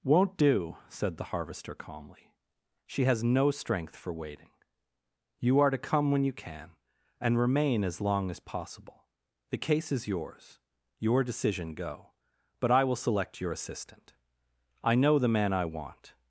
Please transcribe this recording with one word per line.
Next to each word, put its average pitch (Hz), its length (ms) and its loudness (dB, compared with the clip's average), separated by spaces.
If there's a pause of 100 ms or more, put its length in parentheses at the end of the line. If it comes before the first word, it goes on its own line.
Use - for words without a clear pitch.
"Won't 175 320 4
do!" 107 420 2 (100)
said 90 300 -4
the - 80 -6
Harvester 80 500 -6
calmly. 76 580 -16 (540)
"She - 180 0
has 120 180 2
no 131 280 4
strength 90 440 -4
for - 160 -8
waiting. 78 380 -10 (880)
You 127 220 4
are 143 100 6
to 131 80 0
come 147 340 2
when 139 120 2
you 135 100 0
can, 78 440 -14 (420)
and 117 180 2
remain 127 460 2
as 90 180 -2
long 98 300 0
as 85 80 -10
possible. - 680 -12 (460)
The 117 80 -4
case 156 320 -2
is 131 160 -2
yours; 85 520 -6 (380)
your 120 260 2
decision 95 520 -4
go, 82 380 -10 (460)
but 120 120 0
I 131 120 6
will 131 120 0
select 104 440 -2
your 90 120 -4
assistant. - 640 -12 (680)
I 117 120 2
know 143 240 4
the 127 80 2
man 107 260 2
I 92 120 0
want." 78 500 -10 (160)